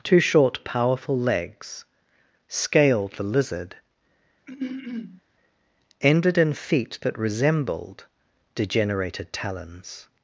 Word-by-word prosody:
Two 180 -3 +7
short 150 -6 +4
powerful 130 +2 -1
legs, 125 -9 -3 0.6
scaled 125 -10 +2
a - - -3
lizard, 130 +7 -2 2.3
ended 170 +6 +4
in 160 -3 +5
feet 145 -6 -2
that - - -3
resembled 125 +7 -1 0.5
degenerated 100 -3 -2
talons. 90 -1 -9
125 Hz, 80 wpm, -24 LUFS, 100-145 Hz, 2.3 s, Two